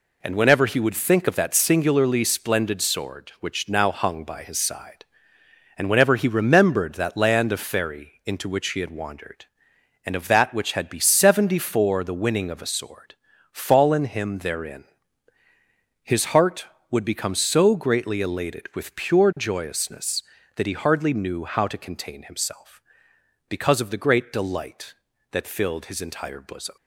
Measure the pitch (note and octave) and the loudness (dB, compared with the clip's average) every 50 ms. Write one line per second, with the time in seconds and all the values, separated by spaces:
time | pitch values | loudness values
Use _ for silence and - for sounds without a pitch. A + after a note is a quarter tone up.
0 | _ _ _ _ - F#2 F#2 G2+ A2+ C3 C#3+ C#3 C3+ A2+ - C3 A2 A2 G2+ - | _ _ _ _ -10 -6 0 4 6 6 6 6 4 0 0 -2 -2 -2 -2 -4
1 | - - F3+ F#3 F3+ C3+ - - E2+ E2+ - - - - E3 E3 D3 D#3 C#3 C#3+ | 2 2 2 4 4 0 -2 -2 -4 0 0 0 2 2 2 2 2 2 2 2
2 | C3+ B2+ B2 A#2+ A#2 - - - _ A#2 A2+ A2 A2 G#2 G#2+ F#2 - - - F2+ | 2 2 2 0 0 0 -2 -4 _ 0 0 0 2 0 -2 -4 -2 -4 -4 -4
3 | D2 B1+ C2 C#2+ - - - _ - F2 - - - - G2+ G#2 G2+ G2 - - | -8 -10 -14 -16 -20 -20 -16 _ -10 -8 -8 -8 -6 0 2 2 2 2 0 0
4 | - F#2+ E2+ D#2+ D#2+ D#2 D#2+ D2 D#2 - D#2 - - - - - - - - _ | -4 -4 -2 -4 -10 -10 -12 -12 -12 -8 -6 -4 -4 -4 -6 -8 -16 -18 -20 _
5 | - _ _ _ _ _ _ _ _ _ _ _ _ _ _ - G2 G2 G#2+ A#2+ | -20 _ _ _ _ _ _ _ _ _ _ _ _ _ _ -6 -2 2 6 6
6 | C3 C3+ C3 A2+ - B2+ G#2+ A2 G#2+ A#2 D3+ F3+ G3+ F#3 C3+ G#2+ F2 D#2 D2+ F#2 | 6 6 4 2 2 0 0 2 4 6 8 8 8 6 4 0 -2 -2 -4 -4
7 | F2 - - G#2+ G#2+ A2 A2+ A#2 A#2 A2+ G2+ G2 - - - G2 F2 D#2+ D2 D2 | -4 -4 0 2 2 4 4 2 2 0 -2 -4 -6 -4 -2 -2 -2 -2 -6 -12
8 | D2 - _ _ _ A2 G2 F#2 - G2+ F#2 G2 - - - F#2+ F2+ - E2 D#2 | -16 -20 _ _ _ -8 -6 -6 -6 -4 -4 -4 -4 -4 -6 -6 -6 -6 -8 -12
9 | D#2+ D2 D2 C#2+ - - - _ - _ _ _ _ _ _ _ _ _ _ _ | -12 -12 -14 -16 -18 -20 -20 _ -20 _ _ _ _ _ _ _ _ _ _ _
10 | _ F#2 F#2 F#2 F2 - A2 G#2+ B2+ - - A2 G2+ - - G2 E2+ - - E2 | _ -6 -6 -6 0 4 4 4 4 4 0 -4 -4 -2 -4 -4 -6 -6 -6 -2
11 | - - - - - G3 F#3+ G3+ G#3 F#3 F#3 E3+ - - - A#2 G#2 G2+ F#2+ F#2+ | 0 2 4 6 6 6 6 6 2 0 0 -2 -4 0 2 2 4 4 2 0
12 | F2+ F2+ F2+ F2+ G2+ A#2 A2+ G#2 F#2+ F2 E2 - - - - - - - - - | -2 -4 -4 -2 -2 0 0 0 -2 -4 -8 -8 -8 -8 -8 -8 -8 -10 -20 -20
13 | - _ - _ _ _ _ _ _ _ _ - - - C3 C3+ C#3+ D3+ D3+ D3+ | -20 _ -20 _ _ _ _ _ _ _ _ -14 2 4 6 6 6 4 2 0
14 | D3 A#2+ - A2 G#2 G#2 G2+ F#2+ F2 F2+ E2 E2 D#2+ D2+ C#2 C2 - _ _ _ | -2 -2 -4 -4 -4 -4 -6 -4 -4 -4 -4 -4 -6 -10 -12 -16 -20 _ _ _
15 | _ _ _ _ _ _ _ _ _ _ _ _ _ _ _ _ _ _ _ _ | _ _ _ _ _ _ _ _ _ _ _ _ _ _ _ _ _ _ _ _
16 | _ - B2 A2+ - - - D3+ F3 F3+ F3 - - - _ _ _ _ A#2+ A#2 | _ 0 0 0 0 4 4 4 4 4 0 -6 -18 -18 _ _ _ _ -2 -2
17 | G#2 A2+ G#2 - - G2 F#2+ - - - - D#3 F#3 G#3 A3+ E3+ - C3 A#2 A#2+ | 0 -2 -6 -4 -4 -4 -2 -2 -4 0 2 4 4 4 2 2 0 0 0 0
18 | - G#2+ G#2 G2+ G2 F#2 F2 F2+ F2 E2+ E2 D#2+ - - _ F#2 - - _ - | 0 -4 -4 -2 -2 -2 -4 -4 -6 -6 -8 -12 -16 -10 _ -10 -10 -10 _ -12
19 | - - E3+ F3+ G3 G3 F3+ C#3+ A2+ A2+ F#2+ F2+ E2 D2 - - - - - - | -4 2 4 4 4 4 2 -2 -6 -4 -4 -4 -6 -6 -6 -6 -8 -8 -8 -10
20 | - - - - _ _ _ _ _ _ _ - G2+ G2+ F#2 - - D3 D#3+ D3+ | -8 -6 -6 -6 _ _ _ _ _ _ _ -4 -4 -4 -4 0 2 2 2 4
21 | D#3 D3+ C#3+ G#2+ F#2+ F#2 F2+ E2+ D#2+ - - A2+ G#2 G2 - F#2+ - - F2 - | 2 0 0 0 -2 -2 -4 -6 -6 -4 -2 -2 -2 -2 -4 -10 -10 -12 -10 -10
22 | - - C#2+ C#2+ - - D#2+ - - - - - - - - _ _ _ _ _ | -10 -12 -14 -14 -18 -14 -8 -6 -6 -6 -8 -12 -20 -20 -20 _ _ _ _ _
23 | _ _ _ _ _ _ _ _ _ _ G#2 - - C#3+ C#3+ A#2+ A#2+ G2+ A2+ G2+ | _ _ _ _ _ _ _ _ _ _ -10 -2 2 2 2 2 0 -6 -6 -2
24 | - C#3+ B2+ A#2+ - - - A2+ G2 F#2+ F#2 E2 D2+ C2 _ _ - - - _ | 2 2 2 2 2 -2 -6 -4 -4 -2 -4 -6 -8 -10 _ _ -20 -20 -20 _
25 | _ _ _ _ _ _ - F2+ - - - - G#2 F2+ E2 D#2+ D#2 - G2 - | _ _ _ _ _ _ -6 -6 -6 -6 -4 -4 -2 -2 -2 -6 -10 -10 -10 -10
26 | F2 E2 - - - C#2+ C#2 C#2 C2+ - - - - - - _ _ | -10 -10 -10 -12 -12 -12 -12 -14 -16 -18 -18 -14 -14 -14 -16 _ _